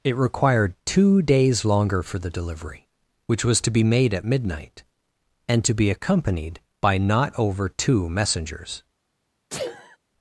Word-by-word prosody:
It 135 -4 0
required 125 -5 +1
two 195 +1 +5
days 130 - +3
longer 100 -3 +1
for 100 - -8
the 90 -1 -8
delivery, 85 -2 -10 0.4
which 115 0 -1
was 120 -4 +3
to 120 - -1
be 115 0 +3
made 120 -1 +3
at 90 - -7
midnight, 105 - -4 0.6
and 120 -1 +1
to 120 - +3
be 105 -2 +1
accompanied 95 - -2 0.2
by 100 -2 +2
not 105 +9 +1
over 100 -3 -1
two 100 -3 0
messengers. 85 -4 -4
110 Hz, 140 wpm, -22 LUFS, 95-125 Hz, 0.6 s, two